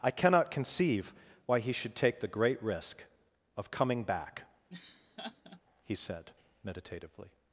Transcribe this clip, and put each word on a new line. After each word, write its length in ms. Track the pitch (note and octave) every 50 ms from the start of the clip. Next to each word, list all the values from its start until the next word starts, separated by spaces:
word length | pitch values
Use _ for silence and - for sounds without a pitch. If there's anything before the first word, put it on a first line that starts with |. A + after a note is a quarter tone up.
"I 100 | - B2+
cannot 400 | - - - F3+ F3+ F3 D#3 -
conceive 600 | - D3 C3 - - - F3+ E3 A#2 G2 F2+ - - - - - - _ _
why 140 | - B2 A#2+
he 120 | G#2+ B2
should 240 | A#2+ - - A#2 -
take 260 | - - A#2+ A#2 -
the 60 | -
great 340 | G2 - G#2 A2+ B2 C3+ -
risk 440 | G#2+ A2 F#2+ E2 - - - - - _ _ _ _ _ _ _ _ _ _
of 140 | - G2+ -
coming 320 | - - C3+ B2+ B2 A#2+ A2
back," 400 | - F#2+ E2+ D2+ - - - - _ _ _ _ _ F#3 F3 - - - - _ _ _ - - A3 - _ _ - - - _ _ _ _ _
he 120 | - G#2
said 380 | - - - F#2 E2 E2 - - _ _ _ _ _ -
meditatively. 680 | G2 F2 F2 - - F2+ E2+ - D#2 _ - F#2+ F#2 _ _ _ _